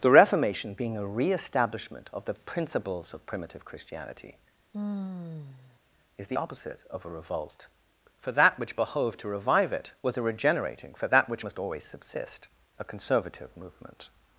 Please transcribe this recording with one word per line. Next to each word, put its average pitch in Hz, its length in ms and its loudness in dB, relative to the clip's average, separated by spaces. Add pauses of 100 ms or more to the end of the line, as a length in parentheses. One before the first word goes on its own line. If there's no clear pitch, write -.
The 127 100 6
Reformation 131 600 8
being 113 240 -4
a 101 80 -2
re 113 260 0
establishment - 800 -2
of 101 140 -8
the 104 80 -2
principles 101 800 -4
of 78 140 -14
primitive - 380 -8
Christianity, - 680 -12 (1800)
is 98 100 -10
the 127 120 -2
opposite 139 540 -6
of - 140 -8
a 85 60 -8
revolt. 82 580 -6 (500)
For - 140 -6
that 147 260 6
which 123 180 -6
behoved 117 440 0
to 107 80 -8
revive 120 460 2
it - 180 -6 (100)
was 127 140 0
a 123 60 -2
regenerating 113 720 0
for - 140 -4
that 131 200 6
which 113 180 -4
must 104 160 -8
always 87 280 -4
subsist, - 600 -10 (300)
a - 60 -8
conservative - 720 -2
movement. - 540 -16 (280)